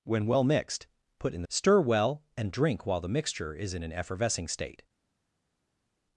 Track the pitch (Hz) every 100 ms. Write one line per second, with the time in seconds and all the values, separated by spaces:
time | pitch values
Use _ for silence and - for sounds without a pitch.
0 | - 110 107 135 131 147 - - - _
1 | _ _ 135 85 87 - 190 202 131 107
2 | 110 147 _ - 104 104 156 101 104 90
3 | 90 123 - - 80 76 101 90 82 85
4 | 90 92 113 - 85 - 69 - _ _
5 | _ _ _ _ _ _ _ _ _ _
6 | _